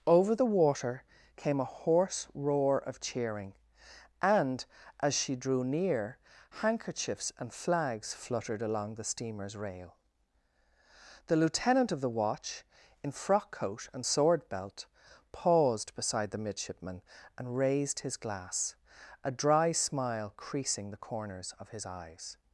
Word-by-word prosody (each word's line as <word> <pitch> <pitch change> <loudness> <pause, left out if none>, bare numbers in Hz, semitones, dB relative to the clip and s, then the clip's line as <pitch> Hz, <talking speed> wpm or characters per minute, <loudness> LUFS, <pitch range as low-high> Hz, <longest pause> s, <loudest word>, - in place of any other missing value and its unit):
Over 180 +7 +8
the 260 +2 +4
water 145 - +3 0.3
came 145 -2 0
a 130 - -2
hoarse 175 +3 +2
roar 140 -1 +3
of 130 - -7
cheering, 105 -6 -4 0.7
and, 170 - +4 0.4
as 145 0 +3
she 135 +2 +2
drew 130 0 0
near, 155 +9 0 0.3
handkerchiefs 220 +1 -2
and - - -9
flags 155 -12 -1
fluttered 115 -2 -5
along 110 -1 -3
the 110 - -10
steamer's 105 -3 -5
rail. 90 -4 -10 1.3
The 165 - +4
Lieutenant 240 - +4
of 170 - -1
the 130 -1 0
Watch, 110 -2 -2 0.4
in 145 - -4
frock 200 +8 +1
coat 100 +5 -6
and 125 -2 -7
sword 150 +4 +4
belt, 95 0 -8 0.5
paused 155 -11 +4
beside 105 -4 0
the 105 - -5
Midshipman 95 -3 -7 0.4
and 125 0 -6
raised 140 +1 +2
his 135 -3 -4
glass, 95 -4 -3 0.5
a 140 - -2
dry 150 +5 +5
smile 120 -9 0
creasing 130 -8 -3
the 105 - -14
corners 100 -6 -7
of 100 - -16
his 110 -4 -8
eyes. 90 -4 -11
130 Hz, 135 wpm, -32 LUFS, 105-150 Hz, 1.3 s, Over